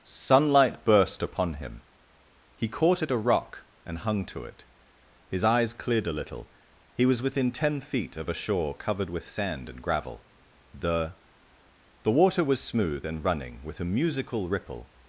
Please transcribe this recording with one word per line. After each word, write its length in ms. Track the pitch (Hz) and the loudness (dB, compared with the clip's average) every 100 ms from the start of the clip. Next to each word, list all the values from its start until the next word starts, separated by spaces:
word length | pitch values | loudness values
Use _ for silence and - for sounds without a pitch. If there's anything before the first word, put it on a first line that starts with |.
Sunlight 800 | - - - 135 151 139 127 - | -12 -6 4 6 8 6 4 2
burst 380 | - 104 92 - | 6 6 6 0
upon 340 | 85 - 90 | -4 -2 -2
him. 280 | 71 62 57 - _ _ _ _ _ _ | -4 -8 -12 -18 _ _ _ _ _ _
He 120 | _ 110 | _ -4
caught 360 | - 165 180 | 2 2 2
at 80 | 147 | 0
a 60 | 123 | 0
rock, 480 | 110 107 - - - _ | 2 2 0 -18 -20 _
and 140 | - 82 | -10 -6
hung 260 | 107 104 92 | -2 -2 -2
to 160 | - | -8
it. 220 | 58 - - _ _ _ _ _ _ | -10 -14 -20 _ _ _ _ _ _
His 160 | 92 | 0
eyes 300 | 107 120 117 | 2 4 0
cleared 340 | - - 117 87 | -2 0 0 0
a 60 | |
little. 360 | 76 69 60 55 _ _ _ _ | -6 -6 -10 -14 _ _ _ _
He 100 | - | 0
was 160 | 127 123 | 2 2
within 300 | 135 135 127 | 0 0 -2
ten 280 | 117 151 147 | 0 -2 -2
feet 360 | - 127 78 78 | -4 -4 -4 -6
of 120 | 80 | -6
a 40 | |
shore 420 | 82 - 95 76 | -4 -2 0 -2
covered 340 | 69 - 98 92 | -4 -4 -4 -4
with 180 | 85 - | -4 -6
sand 420 | - 101 73 64 | -4 -4 -6 -10
and 120 | 62 | -8
gravel. 420 | 85 78 64 55 _ _ _ _ _ | -2 -2 -2 -12 _ _ _ _ _
The 400 | 69 85 85 80 - _ _ _ _ _ _ _ _ | -6 -2 0 -2 -8 _ _ _ _ _ _ _ _
The 80 | 214 | 2
water 320 | 185 185 180 | 4 4 4
was 160 | 147 131 | 2 0
smooth 460 | - 117 90 71 | 0 0 0 -2
and 200 | 78 80 | -6 -2
running 380 | 90 80 64 60 | 0 -2 -4 -10
with 180 | 73 78 | -12 -6
a 40 | |
musical 640 | 87 104 165 135 127 117 87 | -2 0 0 -2 -4 -4 -2
ripple. 420 | 92 - 62 57 _ | -4 -4 -12 -12 _